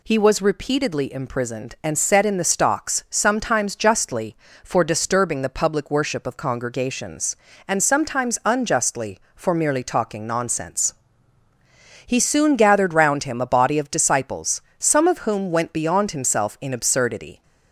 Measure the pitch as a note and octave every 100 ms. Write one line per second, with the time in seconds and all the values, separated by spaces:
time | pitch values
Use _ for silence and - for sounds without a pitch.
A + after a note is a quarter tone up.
0 | - A3 G#3 G#3 G3 F#3+ - C4 C4 D3+
1 | C#3 C3+ C3 C#3 A#2+ A2 A#2 - D#3 D#3
2 | - G3+ G#3 F#3+ D#3+ - C#3 G2+ - -
3 | - - G#3+ G#3+ - A3+ G#3 - G#3+ A3+
4 | - A#2+ A2 - - - - F#3 D#3 E3
5 | - F#3+ F#3 C#3 C3+ - D#3+ D3+ C#3+ D3
6 | D3 C3 B2+ - C#3 A#2+ A#2+ B2+ C3 -
7 | G2 D2+ - - _ - - G3 - C#4
8 | D#4 C#4 B3 A3+ G#3 B3+ G#3+ C3+ - A#2+
9 | G#2+ F#2 _ _ - E3+ D3+ C3 B2+ C3
10 | A2+ A2 A2 A#2 A#2+ - E2+ - - -
11 | _ _ _ _ _ _ _ _ - -
12 | - B3 - D4 D4+ B3+ G#3 G3+ F#3+ D#3+
13 | D3+ C#3+ C#3 A#2+ B2 B2 C3 D3+ D3 E3
14 | - C#3+ - F#2 D#2+ - _ _ - D4+
15 | E4+ F4 - G3+ F#3+ E3 D#3+ D#3+ D#3+ F#3
16 | G#3 D3 B2 A#2+ G#2 - C#3 B2 - C3+
17 | A#2+ G#2 D2+ - _ _ _